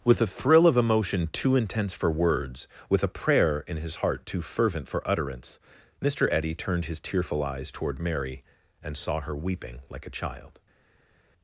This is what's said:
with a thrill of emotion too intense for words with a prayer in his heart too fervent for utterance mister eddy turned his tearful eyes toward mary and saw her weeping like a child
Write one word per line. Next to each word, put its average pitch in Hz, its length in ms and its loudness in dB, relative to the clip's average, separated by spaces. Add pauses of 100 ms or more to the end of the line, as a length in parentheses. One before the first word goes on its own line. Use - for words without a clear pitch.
with 120 160 6
a 117 60 4
thrill 160 400 6
of 143 120 6
emotion 110 500 2
too 131 280 2
intense 107 380 0
for - 160 0
words 78 580 0 (220)
with 95 140 4
a 95 100 -4
prayer 87 540 2
in 82 100 -6
his 80 200 -6
heart 73 320 -2
too 87 160 -4
fervent 87 440 -2
for - 180 -4
utterance 69 540 -4 (420)
mister 143 320 0
eddy 80 220 0
turned 87 300 -2
his 78 160 -6
tearful 85 420 -2
eyes 69 300 -6
toward 69 260 -4
mary 71 460 -4 (360)
and 78 160 -6
saw 78 220 -2
her 73 160 -6
weeping 73 460 -6 (100)
like 71 160 -12
a 69 40 -10
child - 500 -10 (840)